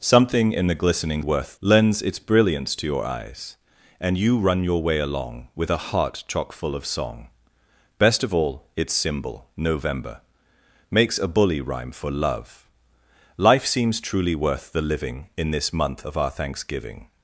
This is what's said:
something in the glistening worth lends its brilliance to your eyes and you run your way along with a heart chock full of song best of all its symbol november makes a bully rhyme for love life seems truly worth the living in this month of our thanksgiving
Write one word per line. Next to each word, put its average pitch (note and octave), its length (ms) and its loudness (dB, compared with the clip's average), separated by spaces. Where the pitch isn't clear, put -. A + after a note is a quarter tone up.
something B2 480 4
in F2+ 160 2
the F2 80 2
glistening D#2 500 0
worth D2 400 -2
lends G#2+ 420 4
its - 160 -4
brilliance F#2+ 580 2
to - 100 -8
your C#2 200 -2
eyes A1+ 500 -10
and F#2 160 0
you A2+ 220 2
run F#2 260 2
your F2 180 2
way D#2+ 160 2
along C2 560 -4
with D#2+ 160 -2
a E2+ 200 -2
heart D#2+ 360 -2
chock - 280 -4
full D2 200 -6
of C#2 120 -8
song A1+ 420 -8
best A2 260 4
of G2 100 -2
all D2 300 0
its E2 160 -4
symbol C2+ 500 -6
november C#2+ 600 -2
makes A2+ 280 2
a F#2+ 100 -2
bully E2+ 320 4
rhyme B1+ 320 -6
for D2 180 -8
love C#2+ 540 -4
life A#2 300 4
seems A#2 340 0
truly F2+ 340 0
worth D2 380 -2
the E2 80 -2
living D2 460 -4
in D#2+ 140 -2
this D2+ 240 -2
month D2 320 -2
of D2+ 100 -8
our C#2+ 140 0
thanksgiving C2+ 800 -8